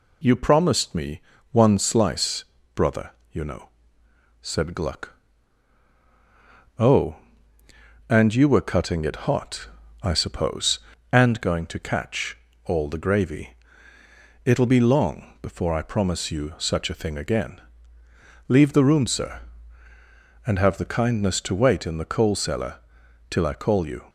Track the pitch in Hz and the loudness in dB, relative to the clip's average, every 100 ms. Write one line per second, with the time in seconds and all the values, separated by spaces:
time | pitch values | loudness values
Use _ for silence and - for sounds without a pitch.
0 | _ _ 123 123 - 151 175 113 - 85 | _ _ 0 2 4 4 4 0 -2 -6
1 | 73 78 _ _ _ 117 110 98 - 117 | -8 -10 _ _ _ 4 6 4 2 2
2 | 98 60 - - - _ _ - 78 60 | 0 -2 -6 -6 -12 _ _ -2 -2 -2
3 | - _ _ 90 76 57 - _ _ _ | -14 _ _ -10 -10 -12 -18 _ _ _
4 | _ _ _ _ - - 80 90 73 - | _ _ _ _ -8 -4 -4 -4 -6 -8
5 | - _ _ _ _ _ _ _ _ _ | -18 _ _ _ _ _ _ _ _ _
6 | _ _ _ _ _ - _ - 113 117 | _ _ _ _ _ -20 _ 0 4 4
7 | 76 - _ _ _ _ _ - - - | 2 -8 _ _ _ _ _ -20 -20 -20
8 | - 113 110 113 147 110 - 90 - 85 | 0 4 4 4 4 4 2 -2 0 -4
9 | 78 - - - - - - - - - | -4 -6 -4 -4 -6 -16 -16 -20 -20 -8
10 | 95 82 - - 78 - - - - - | -4 -4 -4 -4 -6 -4 -4 -4 -8 -20
11 | _ 123 123 113 95 85 82 - - 95 | _ 4 4 2 -2 -4 -6 -10 -6 -6
12 | - - - - _ _ - 82 73 80 | -6 -10 -10 -12 _ _ -4 -4 -4 -6
13 | 90 101 87 78 - _ _ - - - | -2 0 -2 -6 -14 _ _ -20 -20 -20
14 | _ - - _ - 120 123 127 117 143 | _ -20 -20 _ 0 2 4 6 6 4
15 | 95 64 - _ - - 87 80 - 110 | 2 -4 -16 _ -16 -4 -2 -2 -4 -2
16 | 95 85 - 78 76 80 - 80 - - | -2 -2 -6 -6 -8 -8 -4 -4 -4 -8
17 | 82 73 80 110 67 - - - - - | -8 -8 -2 -2 -2 -12 -20 -20 -20 -20
18 | - - - - - 127 147 143 135 156 | -20 -20 -20 -20 2 4 6 6 4 4
19 | 120 - - - - - - - - - | 2 -4 -6 -10 -18 -20 -20 -20 -20 -20
20 | - - _ _ - 95 98 - 90 - | -20 -20 _ _ -4 2 0 0 -4 -2
21 | 120 113 98 - - 92 131 87 87 80 | 0 0 -2 -2 -4 2 2 2 -4 -8
22 | 80 - 110 98 - 65 64 - _ _ | -6 0 0 0 -4 -6 -6 -12 _ _
23 | _ _ _ - 80 69 - 101 78 60 | _ _ _ -2 -2 -2 0 0 -2 -10
24 | - | -14